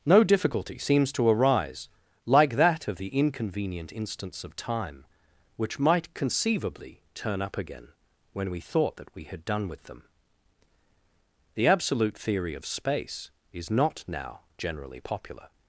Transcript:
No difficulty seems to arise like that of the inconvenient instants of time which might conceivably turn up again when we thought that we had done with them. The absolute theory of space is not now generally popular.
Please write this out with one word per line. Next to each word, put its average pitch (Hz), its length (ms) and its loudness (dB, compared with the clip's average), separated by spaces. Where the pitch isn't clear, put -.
No 196 180 8
difficulty 170 540 0
seems 143 360 2
to 117 160 4
arise 107 580 2
like 135 300 6
that 160 320 4
of 95 100 -4
the 98 120 -6
inconvenient 101 840 -2
instants 101 520 -8
of 80 120 -14
time 85 500 -6
which 110 200 -4
might 160 380 2
conceivably 127 840 -4
turn 101 260 -4
up 98 160 -4
again 76 340 -8
when 98 160 -4
we 90 100 -4
thought 147 360 -2
that - 180 -16
we 82 120 -14
had 85 200 -12
done 104 220 -2
with 76 160 -10
them. 62 200 -16
The 113 140 2
absolute 127 500 2
theory 90 380 -2
of 69 100 -12
space - 640 -6
is 87 160 -10
not 131 380 0
now 67 340 -8
generally 69 440 -8
popular. - 500 -10